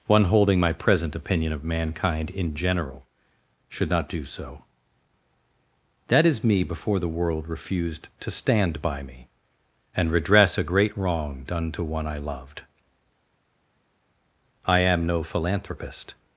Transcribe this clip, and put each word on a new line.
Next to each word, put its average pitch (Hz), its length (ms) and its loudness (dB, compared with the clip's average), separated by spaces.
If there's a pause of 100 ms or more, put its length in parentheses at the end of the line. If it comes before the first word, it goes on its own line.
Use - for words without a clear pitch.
One 104 200 6
holding 98 340 4
my 85 140 4
present 82 420 2
opinion 82 380 0
of 73 100 -6
mankind 80 680 -2
in 85 240 -4
general 78 500 -2 (640)
should 85 200 -2
not 82 200 0
do 78 160 -6
so. 71 400 -12 (1400)
That 143 180 4
is 135 180 2
me 101 200 4
before 95 360 -2
the 87 80 -2
world 82 400 -2
refused 82 640 -4 (100)
to - 120 -8
stand 95 500 0
by 71 220 -4
me 64 260 -16 (680)
and 82 160 0
redress 92 460 4
a 92 60 -2
great 98 340 0
wrong 80 460 -4
done 82 300 -4
to 87 100 -4
one 78 240 -4
I 76 100 -6
loved. 73 460 -10 (2000)
I 90 160 4
am 87 240 2
no 82 180 0
philanthropist. 85 920 -6 (220)